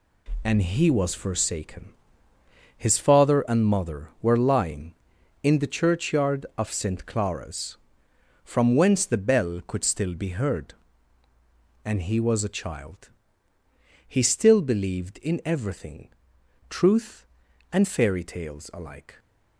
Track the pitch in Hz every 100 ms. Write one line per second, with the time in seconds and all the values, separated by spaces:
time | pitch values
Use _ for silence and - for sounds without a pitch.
0 | _ _ - - 110 110 87 104 170 127
1 | 175 - 98 90 - 85 - - 82 _
2 | _ _ _ _ _ _ _ _ 117 -
3 | - 143 143 143 - 117 107 101 85 73
4 | 76 _ 113 120 123 135 85 73 80 -
5 | _ _ _ _ 143 147 135 - 170 170
6 | - 151 139 139 - - 110 - 101 92
7 | - 117 101 78 53 - - - _ _
8 | _ _ _ _ - - 120 123 190 196
9 | - 110 101 131 90 87 - 101 - -
10 | 95 85 95 90 139 92 71 - _ _
11 | _ _ _ _ _ _ _ _ 107 104
12 | 85 113 113 113 101 - 90 73 69 92
13 | - _ _ _ _ _ _ _ _ _
14 | _ 131 123 - 220 220 139 107 98 92
15 | 90 - 151 170 - 165 104 92 78 -
16 | - _ _ _ _ _ _ - 180 220
17 | - - _ _ _ _ _ 185 196 -
18 | 110 92 87 90 78 73 - - 78 71
19 | - - _ _ _